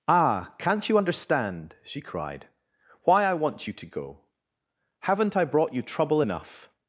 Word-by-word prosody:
"Ah, - - +3
can't 210 +1 0
you 220 - +5
understand," 135 - 0
she - - -9
cried, 70 -2 -9 0.6
"why 205 - +6
I 190 -1 +3
want 155 -4 -3
you - - -6
to - - -13
go? 70 0 -11 0.8
Haven't 200 +1 +1
I 185 - +4
brought 155 +1 +1
you 125 - -2
trouble 155 +1 +1
enough? 95 - -4
155 Hz, 155 wpm, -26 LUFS, -, 0.8 s, why